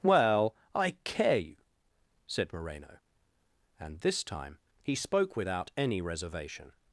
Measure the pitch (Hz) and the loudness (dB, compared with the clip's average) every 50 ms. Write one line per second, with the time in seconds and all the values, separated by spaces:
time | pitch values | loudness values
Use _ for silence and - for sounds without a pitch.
0 | - 190 190 160 117 110 107 104 107 110 _ _ _ _ _ 196 190 185 - _ | 6 8 8 8 8 6 6 4 4 2 _ _ _ _ _ 0 0 0 -2 _
1 | _ - - - 214 196 151 107 82 78 - _ _ _ _ _ _ _ _ _ | _ -6 -2 2 4 4 4 2 0 -4 -14 _ _ _ _ _ _ _ _ _
2 | _ _ _ _ _ - - - 95 - - 82 82 80 76 73 73 - - - | _ _ _ _ _ -8 -4 -4 -4 -4 -6 -10 -8 -8 -10 -12 -14 -18 -20 -20
3 | _ _ _ _ _ _ _ _ _ _ _ _ _ _ _ _ 80 78 78 80 | _ _ _ _ _ _ _ _ _ _ _ _ _ _ _ _ -12 -12 -12 -4
4 | - 185 190 - - - - 76 69 69 78 _ _ _ _ _ _ - 139 - | -4 -2 -2 -2 -8 -8 -10 -10 -10 -12 -16 _ _ _ _ _ _ -6 -4 -4
5 | - - - 196 196 190 - 117 95 92 92 90 87 - _ - 139 131 110 92 | -4 0 2 2 2 0 -2 -4 -4 -2 -4 -4 -6 -6 _ -2 -2 -2 -2 -2
6 | 87 85 85 80 90 85 82 82 73 76 - - 76 - _ _ _ _ | -4 -4 -6 -6 -8 -8 -8 -8 -10 -10 -12 -16 -18 -20 _ _ _ _